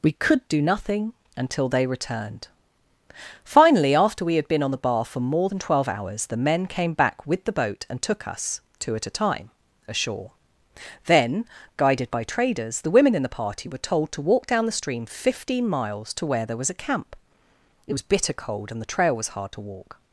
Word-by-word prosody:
We 155 - +4
could 275 - +2
do 155 -2 +1
nothing 205 +5 -1 0.2
until 130 +2 -2
they 130 0 +2
returned. 115 -4 -6 1.0
Finally, 280 - +8
after 200 +4 +4
we 170 -1 +1
had 155 -2 +1
been 155 -2 +2
on 135 - -1
the 135 - -3
bar 120 -3 0
for 130 - -8
more 155 +10 +1
than 195 0 -4
twelve 140 -7 +1
hours, 100 +2 -4
the 115 - -6
men 160 +9 +1
came 170 -2 -2
back 155 - +1
with 180 +4 -2
the 225 - -2
boat 100 - -3
and - - -7
took - - -2
us, - - -4 0.2
two 110 - -4
at 110 - -5
a - - -5
time, - - -2 0.4
ashore. - - -3 0.8
Then, 130 - +5 0.3
guided 135 -3 +2
by 120 -1 -2
traders, 115 - -2
the 160 - -3
women 275 -2 +8
in 135 - -1
the 130 - -2
party 100 -2 -7
were 130 - -10
told 155 -3 -1
to - - -6
walk 240 - +2
down 230 -3 +2
the 225 - -2
stream 120 - -3
fifteen 250 - -2
miles 105 - -3
to 165 - -4
where 115 -5 -1
there 115 +1 -6
was 130 - 0
a - - -8
camp. - - -5 0.7
It - - -2
was 140 - -3
bitter 200 -1 +1
cold 105 -3 -8
and 115 0 -8
the 110 - -7
trail 170 -7 +3
was 110 - -3
hard 100 +2 -9
to - - -12
walk. 100 -2 -15
140 Hz, 210 wpm, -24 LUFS, 115-190 Hz, 1.0 s, Finally